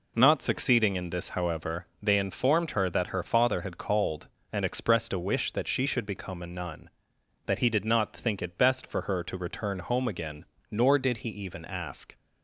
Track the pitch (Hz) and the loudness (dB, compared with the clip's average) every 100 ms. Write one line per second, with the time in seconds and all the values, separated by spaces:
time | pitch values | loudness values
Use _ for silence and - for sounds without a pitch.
0 | _ - 131 156 - - - 120 107 92 | _ 4 6 6 0 -2 2 4 4 0
1 | 90 87 - - 87 80 82 85 - _ | -2 -4 -4 -2 0 0 -4 -6 -8 _
2 | 104 101 98 - 131 160 165 - 95 90 | 2 2 0 0 2 2 0 0 0 0
3 | 90 95 - 117 120 95 90 87 - 107 | 0 -4 0 2 2 0 -4 -8 0 2
4 | 92 78 - _ _ 107 95 - - 113 | 2 -2 -10 _ _ -2 -2 -2 2 2
5 | - 95 90 127 - - 90 - 139 - | 2 -2 0 -2 -2 -4 -2 -2 0 -2
6 | 101 98 - 90 87 87 87 80 - _ | -4 -8 -6 -6 -6 -6 -6 -8 -16 _
7 | _ _ _ _ - 98 120 107 101 117 | _ _ _ _ -2 2 2 2 2 2
8 | 107 - 117 104 90 - 127 127 - 98 | 2 -2 -2 -2 -4 4 2 2 -4 -4
9 | 95 92 85 92 87 - 104 95 - 123 | 0 -2 -2 -4 -4 -4 -4 -4 -2 0
10 | 127 90 80 73 - _ _ 104 127 139 | 0 -2 -6 -8 -14 _ _ 2 4 4
11 | 127 120 113 104 95 82 82 92 80 - | 2 -2 -6 -6 -8 -8 -8 -6 -6 -8
12 | - - _ _ | -16 -20 _ _